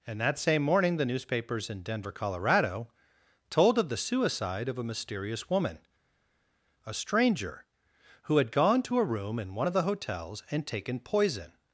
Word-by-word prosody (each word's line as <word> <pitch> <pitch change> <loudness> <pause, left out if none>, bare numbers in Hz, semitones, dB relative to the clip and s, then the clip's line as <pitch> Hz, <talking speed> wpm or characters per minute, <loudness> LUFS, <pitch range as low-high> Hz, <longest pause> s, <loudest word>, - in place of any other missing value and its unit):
And 110 -3 -8
that 145 +6 +1
same 155 -2 +3
morning 175 +2 +4
the 145 - +1
newspapers 120 -3 -3
in 100 -5 -9
Denver, 105 -1 -6
Colorado, 105 +3 +1 0.6
told 240 +2 +6
of 230 - +2
the - - -3
suicide 120 - -1
of 130 -1 -4
a - - -3
mysterious 110 -1 -6
woman, 190 +2 0 1.1
a - - -9
stranger, 220 -2 +1 0.6
who 150 - +2
had 130 -6 +3
gone 225 - +5
to 245 0 0
a - - +5
room 110 - -3
in 95 -2 -9
one 130 +10 0
of 180 - 0
the 190 -2 +3
hotels 105 - -5
and 150 0 -3
taken 120 +2 -5
poison. 205 - 0
125 Hz, 170 wpm, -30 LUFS, 110-180 Hz, 1.1 s, told